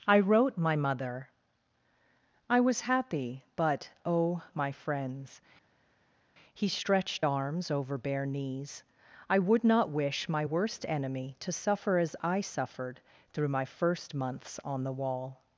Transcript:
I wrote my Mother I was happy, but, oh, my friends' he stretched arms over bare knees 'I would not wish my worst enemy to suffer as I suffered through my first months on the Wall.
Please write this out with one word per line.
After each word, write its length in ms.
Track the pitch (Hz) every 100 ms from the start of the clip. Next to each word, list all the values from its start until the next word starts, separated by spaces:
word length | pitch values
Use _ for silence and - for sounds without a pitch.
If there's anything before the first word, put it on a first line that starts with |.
| -
I 120 | 208
wrote 380 | 196 214 262 -
my 180 | 160
Mother 540 | 151 143 131 127 123 139 _ _ _ _ _ _ _ _ _ _ _ _
I 100 | 247
was 220 | 247 240
happy, 640 | 233 254 254 151 123 131 _
but, 360 | - 160 139 - _
oh, 380 | 170 170 170 175 -
my 160 | 156 139
friends' 720 | 135 - 143 131 135 135 - _ - _ _ _ _ _ _ _ - -
he 140 | - 202
stretched 580 | - - 190 180 -
arms 480 | 151 139 135 165 175
over 240 | 143 131 139
bare 300 | 139 139 139
knees 580 | 139 139 131 143 - _ _ - - -
'I 100 | 196
would 240 | 180 226
not 240 | 233 226 185
wish 400 | 147 143 - -
my 160 | 156
worst 420 | 151 160 220 - -
enemy 480 | 151 135 131 131 -
to 140 | -
suffer 480 | 165 - 208 - 180
as 160 | 165 -
I 180 | 170 190
suffered 640 | 196 - 131 - 127 123 _ - _
through 180 | - 147
my 160 | 135 135
first 500 | - 175 175 - 143
months 420 | 131 131 - - -
on 160 | 135
the 100 | 135
Wall. 520 | 131 135 127 131 135 _